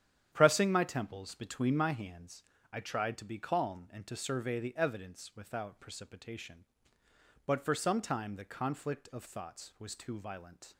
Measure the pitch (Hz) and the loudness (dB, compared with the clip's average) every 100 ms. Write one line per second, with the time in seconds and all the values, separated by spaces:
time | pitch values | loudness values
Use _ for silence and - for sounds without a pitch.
0 | _ _ _ - 151 - 196 185 175 131 | _ _ _ 8 10 10 4 4 4 0
1 | 104 98 95 - 110 - 123 147 160 127 | -2 -8 -12 -10 -10 2 4 4 2 0
2 | 95 87 85 - _ _ _ 110 - 113 | -6 -10 -16 -18 _ _ _ -8 -2 0
3 | 110 113 104 110 - 175 120 90 90 107 | 0 -2 -8 -8 0 0 0 -4 -12 -14
4 | 104 117 - 131 120 120 120 151 165 107 | -10 -8 -2 -2 0 -2 -2 0 0 0
5 | 92 90 - - 101 117 104 95 - - | -10 -14 -16 -16 -8 -6 -6 -10 -14 -12
6 | 98 98 - 113 - 85 - _ _ _ | -14 -14 -12 -10 -12 -16 -20 _ _ _
7 | _ _ _ _ - 139 - 147 180 220 | _ _ _ _ 0 2 4 2 4 2
8 | - 127 107 98 101 - 131 147 147 139 | 2 -2 0 -6 -10 -2 -2 0 -4 -4
9 | - 123 - 107 85 - - _ 107 - | -6 -12 -8 -8 -8 -12 -16 _ -12 -10
10 | - 110 101 95 87 87 - | -8 -6 -6 -8 -10 -18 -20